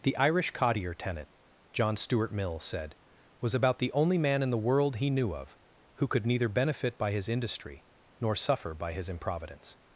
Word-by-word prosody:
The 135 - +2
Irish 155 +6 +4
cottier 105 -9 0
tenant, 80 -7 -6 0.4
John 110 0 +2
Stuart 115 +1 +1
Mill 95 -5 -3
said, 80 -2 -3 0.4
was 120 0 +1
about 130 -1 +4
the 125 0 0
only 160 +6 +4
man 140 -4 +3
in 135 - +1
the 120 - +1
world 135 +4 +3
he 140 +6 0
knew 130 -8 0
of 70 +2 -12 0.4
who - - 0
could - - 0
neither 120 0 +2
benefit 125 +1 0
by 105 -1 0
his 100 0 -1
industry 115 -2 -3 0.4
nor 110 -2 0
suffer 80 - +1
by 85 +1 -6
his 95 0 -5
improvidence. 85 -2 -7
115 Hz, 185 wpm, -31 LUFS, 95-130 Hz, 0.4 s, Irish